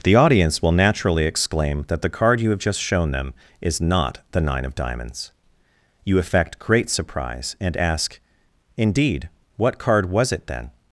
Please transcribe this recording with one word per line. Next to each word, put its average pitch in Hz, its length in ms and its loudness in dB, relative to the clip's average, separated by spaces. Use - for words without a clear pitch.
The 95 120 6
audience 113 480 4
will 82 80 4
naturally 90 540 2
exclaim 73 640 -2
that 82 140 -4
the 90 80 -2
card 113 320 0
you 113 80 0
have 104 100 0
just 101 200 -4
shown 85 320 0
them 67 240 -6
is 82 220 -4
not 82 380 0
the 92 80 0
nine 67 240 -2
of 67 100 -8
diamonds. 60 580 -8
You 95 120 2
affect 87 420 0
great 113 300 0
surprise, 64 720 -8
and 90 160 -2
ask," 82 420 -2
Indeed, 107 500 0
what 113 200 0
card 104 320 0
was 117 220 0
it - 160 -8
then 60 220 -10